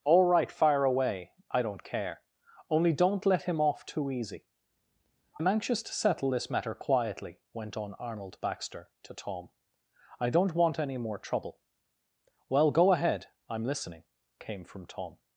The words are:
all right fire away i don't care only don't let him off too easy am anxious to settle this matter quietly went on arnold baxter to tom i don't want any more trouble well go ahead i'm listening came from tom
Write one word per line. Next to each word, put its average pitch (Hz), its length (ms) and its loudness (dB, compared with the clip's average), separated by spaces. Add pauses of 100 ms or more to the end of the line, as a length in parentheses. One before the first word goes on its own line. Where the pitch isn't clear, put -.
all 175 200 6
right 175 280 4
fire 147 320 4
away 127 500 0 (180)
i 123 100 2
don't 104 220 -4
care 98 400 -6 (460)
only 165 240 4
don't 180 320 2
let 190 180 2
him 160 180 -2
off 151 240 0
too 143 240 -4
easy 113 360 -6 (920)
am 160 100 -4
anxious 214 360 0
to - 120 -12
settle 135 380 0
this 123 200 -2
matter 113 240 -4
quietly 113 680 -2 (120)
went 107 240 -8
on 101 180 -6
arnold 107 460 -8
baxter 95 500 -6 (120)
to - 120 -16
tom 92 340 -10 (720)
i 120 80 0
don't 165 260 2
want 165 240 2
any 135 180 -4
more 110 220 -6
trouble - 400 -6 (920)
well 143 220 4
go 180 220 6
ahead 143 340 0 (220)
i'm 113 160 -4
listening 92 380 -6 (360)
came 98 260 -8
from 90 220 -14
tom 85 320 -10 (180)